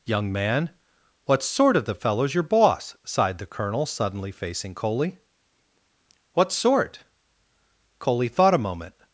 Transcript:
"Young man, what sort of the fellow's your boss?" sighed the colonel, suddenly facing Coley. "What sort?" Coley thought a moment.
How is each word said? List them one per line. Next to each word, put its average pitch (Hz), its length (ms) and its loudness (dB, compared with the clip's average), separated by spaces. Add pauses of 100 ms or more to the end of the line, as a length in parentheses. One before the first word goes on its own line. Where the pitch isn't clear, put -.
"Young 104 260 0
man, 110 400 0 (540)
what 135 180 2
sort 269 340 2
of 120 80 0
the 104 100 -2
fellow's 123 380 0
your 175 100 0
boss?" 190 600 2
sighed 95 340 0
the 98 80 -10
colonel, 110 400 -4
suddenly 98 460 -4
facing 92 440 -8
Coley. 131 440 -2 (1160)
"What 185 180 2
sort?" - 520 0 (960)
Coley 123 280 0
thought 185 260 4
a 165 40 0
moment. 90 360 -8 (200)